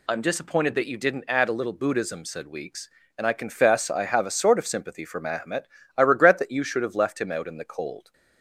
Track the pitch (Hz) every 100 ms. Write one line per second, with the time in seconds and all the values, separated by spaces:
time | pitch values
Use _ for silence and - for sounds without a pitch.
0 | - 113 139 170 160 160 151 135 120 117
1 | 135 131 - 127 123 113 120 95 143 123
2 | 107 90 80 85 73 76 76 - - _
3 | _ - 113 117 117 - 117 113 - 76
4 | 101 120 98 - 202 226 - 104 85 82
5 | 78 87 80 82 82 - - - _ -
6 | 135 127 165 180 - 131 139 127 117 104
7 | 104 - 98 82 82 80 78 - 76 53
8 | _ _ _ _